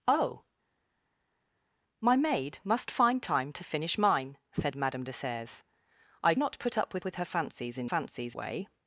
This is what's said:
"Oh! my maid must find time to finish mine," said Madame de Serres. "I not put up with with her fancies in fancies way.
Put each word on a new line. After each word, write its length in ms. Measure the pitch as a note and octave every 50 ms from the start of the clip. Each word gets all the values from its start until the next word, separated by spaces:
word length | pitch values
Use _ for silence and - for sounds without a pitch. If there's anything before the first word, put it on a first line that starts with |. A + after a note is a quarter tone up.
| _
"Oh! 380 | - C4+ D#4+ - B2 - - _ _ _ _ _ _ _ _ _ _ _ _ _ _ _ _ _ _ _ _ _ _ _ _ _ _ _ _ _ _ _ _
my 160 | A3 A#3 B3+
maid 440 | C4 D4 D#4 C4+ D#3 C3 D3 - - _
must 280 | F#3+ A3 B3 - -
find 300 | - - A#3+ A#3+ B3+ B3+
time 300 | - - D#3+ C3+ B2+ C#3+ D3
to 100 | - -
finish 340 | - - D3 D#3 E3 - -
mine," 400 | G#3 G#3 F3 C#3 C3 C3+ C#3 _ _ _
said 240 | - - - C#3+ C3
Madame 280 | C#3 C#3 C3+ - B2+ B2+
de 80 | C3
Serres. 520 | B2+ - - B2+ A#2 A#2 A#2 A2+ - - _ _ _ _ _ _ _ _ _ _ _ _
"I 120 | - E3+ E3
not 200 | B3+ D4 - - -
put 180 | - B3 -
up 160 | - - _
with 120 | - F3+ -
with 120 | F#3 -
her 100 | - F3+
fancies 520 | - - F3 D3+ - - - B2 A#2+ A#2
in 140 | B2+
fancies 520 | B2 A#2+ F3+ E3 C3+ - - - A#2+ A#2+
way. 360 | - A#2 A2+ G#2+ A2 D3+ G3 - _ _ _